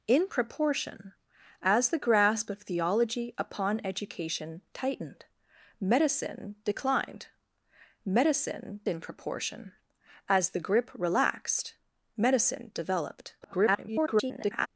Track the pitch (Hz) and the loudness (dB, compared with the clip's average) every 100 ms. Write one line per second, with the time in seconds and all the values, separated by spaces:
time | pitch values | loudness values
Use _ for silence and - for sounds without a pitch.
0 | - 277 381 - 226 - 302 277 - - | 4 4 4 -2 -4 0 0 0 -4 -10
1 | 190 _ _ _ - _ 185 214 254 330 | -16 _ _ _ -20 _ 2 2 2 0
2 | - 214 208 220 - 202 - 170 170 208 | 4 6 6 2 -4 -8 -4 0 2 2
3 | 233 240 240 - 208 - 196 220 208 190 | 2 0 -6 -6 -6 -2 0 0 -2 -6
4 | 208 - 160 - 160 165 _ - 262 - | -8 -6 -6 -4 -6 -10 _ -4 -4 -2
5 | 151 - - _ _ _ - _ 185 247 | -8 -10 -20 _ _ _ -20 _ 2 4
6 | 311 - - - - 208 - - 262 262 | 2 0 -6 -8 -12 -4 -4 -2 0 0
7 | - - - _ _ _ _ _ - _ | -2 -10 -18 _ _ _ _ _ -20 _
8 | - 196 311 285 - - - 208 - 165 | 0 4 4 2 -4 -8 -10 -6 -4 -4
9 | - - - 117 - - 185 _ _ _ | -8 -8 -6 -6 -6 -8 -14 _ _ _
10 | _ - - 190 175 180 151 214 240 - | _ -20 2 2 2 -4 0 0 0 -4
11 | 175 202 - - - - - _ _ _ | 0 2 2 0 -4 -4 -6 _ _ _
12 | _ - 233 262 - - - - 165 185 | _ 0 2 4 0 -4 -8 -6 -2 -2
13 | 147 - - _ - 180 208 196 202 220 | -2 -8 -18 _ -6 2 2 2 0 0
14 | 311 214 254 - 208 - - | 2 2 0 -2 -4 -2 -4